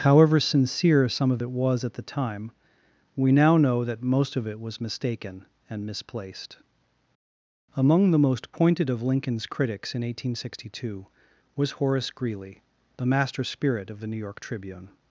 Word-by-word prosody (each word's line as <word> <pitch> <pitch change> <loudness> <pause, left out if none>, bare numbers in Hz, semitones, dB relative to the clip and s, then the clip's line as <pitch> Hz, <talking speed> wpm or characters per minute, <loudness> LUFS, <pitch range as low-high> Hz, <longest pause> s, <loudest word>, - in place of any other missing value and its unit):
However 155 +2 +8
sincere 140 +1 +4
some 130 +2 0
of 120 -2 0
it 120 +1 -5
was 125 -1 0
at 120 -3 -5
the - - -8
time, 115 -5 -6 0.6
we 135 0 +4
now 155 +4 +7
know 125 -6 +4
that 120 -1 -5
most 135 +2 0
of 120 -4 -3
it 110 +1 -8
was 110 -1 -9
mistaken 110 -4 -6 0.3
and 105 -2 -8
misplaced. 105 -1 -10 1.2
Among 160 +8 +5
the 150 -3 +5
most 130 -4 -2
pointed 170 -4 +2
of 120 -2 -2
Lincoln's 130 -2 -2
critics 115 -4 -4
in 120 - -3
eighteen 120 +1 -5
sixty 115 -3 -10
two 100 -5 -9 0.5
was 140 0 -1
Horace 135 -3 -1
Greeley, 100 -6 -8 0.4
the 125 - -3
master 135 -1 +1
spirit 120 -7 -2
of 105 -1 -13
the 110 - -9
New 110 0 -6
York 100 -2 -10
Tribune. 95 -4 -11
125 Hz, 165 wpm, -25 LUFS, 110-135 Hz, 1.2 s, However